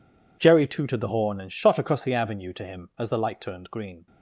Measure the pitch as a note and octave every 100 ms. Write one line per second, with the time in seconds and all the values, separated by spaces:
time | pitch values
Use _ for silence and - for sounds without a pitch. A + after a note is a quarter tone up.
0 | _ _ _ _ E3 E3 C#3 - C#3+ A#2+
1 | A2+ A2+ G#2+ G2+ F#2+ - G#3+ E3 - D3
2 | C3+ B2 A2 G#2 F#2 - F#2 F#2 F2+ -
3 | A2+ A#2 A2 G2+ - F#2 F2+ A2+ G2+ E2+
4 | E2+ _